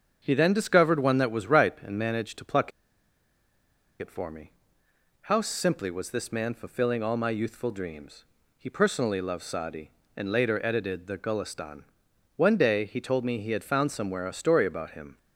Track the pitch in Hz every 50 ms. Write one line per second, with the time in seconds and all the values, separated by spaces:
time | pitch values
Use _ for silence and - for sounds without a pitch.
0 | _ _ _ _ _ - 139 123 156 175 202 220 - - - 180 165 156 160 147
1 | 131 135 131 131 131 117 110 113 95 104 147 156 120 90 - - - - 101 104
2 | 113 113 113 113 110 - - - - - - 139 123 - - _ _ _ _ _
3 | _ _ _ _ _ _ _ _ _ _ _ _ _ _ _ _ _ _ _ _
4 | - - - - 92 80 80 80 76 - _ _ _ _ _ _ _ _ _ _
5 | _ _ _ _ - - 196 226 208 - - - - 185 - - 98 92 85 92
6 | 90 - - 120 - - - 113 113 120 120 - - - - - 123 120 120 117
7 | 107 110 117 117 117 117 113 104 113 110 - - - 120 107 98 92 85 78 76
8 | 71 - - - _ _ _ _ _ _ _ _ _ 135 - - 202 208 - -
9 | 127 110 101 95 92 92 90 85 - - - 90 82 82 78 78 78 - _ _
10 | _ _ _ - 104 95 104 120 127 113 110 104 - 113 113 117 95 98 95 85
11 | 87 95 98 90 - 110 110 104 90 - - - 82 76 73 73 69 _ _ _
12 | _ _ _ _ _ _ _ - 156 202 226 185 147 113 107 104 107 98 - 131
13 | - - 131 131 120 123 120 110 101 110 110 101 - - 143 135 147 147 - -
14 | 107 95 95 92 90 92 90 - - 160 165 151 104 90 78 85 80 76 - 82
15 | 76 71 67 _ _ _ _